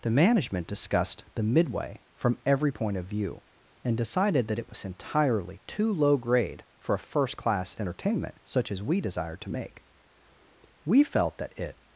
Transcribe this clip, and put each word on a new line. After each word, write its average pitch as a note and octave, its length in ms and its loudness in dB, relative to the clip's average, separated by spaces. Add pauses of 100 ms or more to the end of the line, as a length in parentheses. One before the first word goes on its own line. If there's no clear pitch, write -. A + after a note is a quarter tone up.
"The A#2 100 0
management C3+ 540 4
discussed - 600 -2 (100)
the A2+ 80 0
Midway A#2+ 580 0 (140)
from - 280 0
every C#3 280 2
point A2 260 -2
of F#2 100 -4
view, F#2+ 360 -4 (420)
and A#2 140 0
decided D3 500 0
that A2 120 -2
it A2+ 100 -10
was - 160 -10
entirely G2+ 800 0
too A3 260 -2
low D3 260 4
grade A#2 480 0 (140)
for - 140 -2
a G2 60 0
first - 360 -2
class G2 440 -2
entertainment G#2 640 -4
such - 280 -2
as G2 120 -4
we E3 180 0
desired E2+ 400 -4
to - 80 -10
make. - 340 -8 (1000)
We A#3+ 180 4
felt F2 360 0
that - 180 -8
it E2+ 200 -6 (180)